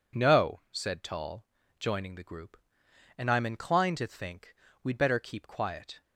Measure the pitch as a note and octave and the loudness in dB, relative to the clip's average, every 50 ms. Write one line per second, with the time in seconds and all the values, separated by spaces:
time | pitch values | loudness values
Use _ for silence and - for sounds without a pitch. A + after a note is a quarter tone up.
0 | _ _ - A2+ B2 C#3 D#3 C3 F#2 D2 - - _ _ - - - G#2 F2+ E2+ | _ _ -2 2 6 8 8 8 6 2 -4 -12 _ _ -10 -6 -4 -4 -4 -6
1 | - - F#2 E2 D2+ D#2 E2+ A#2 _ _ _ _ _ _ _ _ - A#2 G#2 G2 | -6 -8 -8 -6 -6 -8 -10 -12 _ _ _ _ _ _ _ _ -2 -2 -2 -2
2 | F#2+ F#2 F2+ F2+ F2+ - F2 E2 E2 - - _ _ _ _ _ _ _ _ - | -4 -8 -12 -14 -12 -12 -12 -12 -12 -16 -20 _ _ _ _ _ _ _ _ -20
3 | - - _ - B2 A#2+ A#2+ A#2+ A#2 A2+ A2+ - - - E3+ F3+ F#3 F#3 E3+ - | -20 -20 _ -4 0 2 2 2 2 -2 -4 -6 -2 2 4 4 4 2 0 -2
4 | B2+ - - - G2+ F2+ F2 F2 - - _ _ _ - _ _ _ B2+ B2 A#2+ | -4 -6 -6 -10 -10 -10 -10 -12 -20 -20 _ _ _ -20 _ _ _ -4 0 2
5 | C#3+ C3+ B2 A#2 - - - G#2 - - - - A2 F#2+ E2+ D2 - - - - | 2 2 2 0 -2 -6 -12 -12 -12 -12 -6 -4 -4 -4 -4 -8 -12 -16 -20 -20
6 | _ _ _ | _ _ _